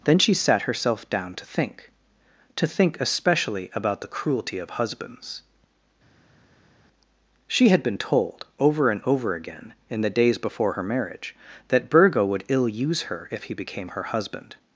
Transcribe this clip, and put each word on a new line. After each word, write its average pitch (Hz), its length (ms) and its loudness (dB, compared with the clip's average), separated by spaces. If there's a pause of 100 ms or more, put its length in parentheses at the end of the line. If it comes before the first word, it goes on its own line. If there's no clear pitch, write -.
Then 160 160 4
she 202 140 4
sat 113 300 2
herself - 460 -2
down 92 260 -4
to - 100 -14
think, - 480 -6 (640)
to 165 120 0
think - 340 2
especially 107 720 0
about 101 260 -2
the 104 60 -8
cruelty 120 500 -4
of 87 140 -8
husbands. - 720 -8 (2000)
She 247 200 4
had 180 140 6
been 101 160 -4
told - 460 -2 (140)
over 147 320 4
and 101 140 -2
over 123 300 0
again, 82 380 -12 (160)
in 110 120 -4
the 107 100 0
days 117 280 4
before 107 340 -2
her 90 100 -6
marriage, 107 520 -6 (340)
that 127 200 2
Burgo 156 360 6
would 98 240 -2
ill 131 200 2
use 135 340 -2
her - 280 -10
if 110 140 -8
he 107 100 -8
became 92 340 -8
her - 160 -6
husband. - 520 -6 (200)